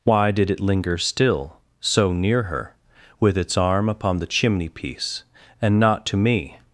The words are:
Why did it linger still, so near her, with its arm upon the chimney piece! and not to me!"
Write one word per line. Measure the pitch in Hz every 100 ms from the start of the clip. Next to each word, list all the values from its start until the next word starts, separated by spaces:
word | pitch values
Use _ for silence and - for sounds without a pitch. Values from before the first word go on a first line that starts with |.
Why | - 107 104
did | 101 95
it | 95
linger | 98 95 90 85
still, | - - 131 78 71 - _ _
so | - - 98
near | 90 95 123
her, | 98 69 - _ _ _ - _
with | 107 92
its | 85 -
arm | 92 95 107
upon | 107 101 90
the |
chimney | 82 - 120 98 82
piece! | - 67 - - - _ _ - _
and | 110 104
not | 110 107 -
to | 98
me!" | 113 113 69 - _